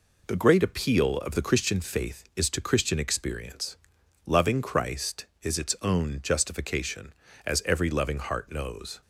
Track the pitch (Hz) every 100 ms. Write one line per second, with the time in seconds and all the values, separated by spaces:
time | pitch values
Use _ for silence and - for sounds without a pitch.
0 | _ _ - 92 113 185 - - - 104
1 | 67 69 - - - 123 - 98 - -
2 | 58 - - - 92 - - 123 - 78
3 | 71 - 65 58 58 - - - _ _
4 | _ _ - 82 87 131 127 - 64 69
5 | - - - _ 82 80 78 - 101 90
6 | 78 71 - 78 - - 71 71 65 -
7 | 67 _ _ - - - - 85 85 76
8 | 69 71 - 60 - 76 67 53 - -